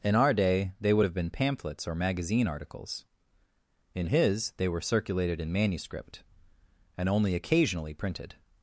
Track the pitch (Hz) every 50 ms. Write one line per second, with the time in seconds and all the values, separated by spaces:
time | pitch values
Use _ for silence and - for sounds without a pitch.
0 | - 104 104 113 131 143 120 98 95 92 92 92 98 92 92 _ 101 104 107 107
1 | 104 92 85 92 85 82 - - 135 139 - - - 78 71 - - 87 80 82
2 | 90 95 92 87 85 85 107 120 120 90 73 73 71 - - - - - - -
3 | _ _ _ _ _ _ _ _ _ _ _ _ _ _ _ _ _ _ _ 92
4 | 87 85 120 160 165 107 98 110 - - _ - 92 92 85 85 - - 117 110
5 | - - 95 92 90 87 85 80 80 80 87 98 107 104 90 - - - - -
6 | - - - - - _ - - - - - _ - _ _ _ _ _ _ -
7 | 90 92 101 107 107 98 90 85 - - 156 170 165 107 90 85 78 78 78 -
8 | - 98 85 - 67 - - _ _ _ _ _